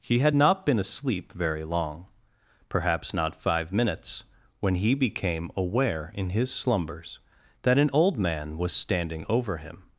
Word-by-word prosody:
He 120 0 +2
had 150 +2 +4
not 170 +7 +5
been 140 -6 +3
asleep 100 - -3
very 80 -3 -2
long, 85 +1 -3 0.6
perhaps - - 0
not 80 0 -2
five 85 0 0
minutes, 105 -3 -1 0.4
when 95 -2 +1
he 110 +8 +3
became 90 -11 -1
aware 95 - 0
in 95 -2 -3
his 120 +7 +1
slumbers 85 -10 -2 0.4
that 125 +1 +5
an 145 0 +5
old 165 +6 +4
man 80 -5 -2
was 90 +2 0
standing 85 -4 0
over 110 -6 0
him. 80 +3 -14
95 Hz, 155 wpm, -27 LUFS, 80-125 Hz, 0.6 s, not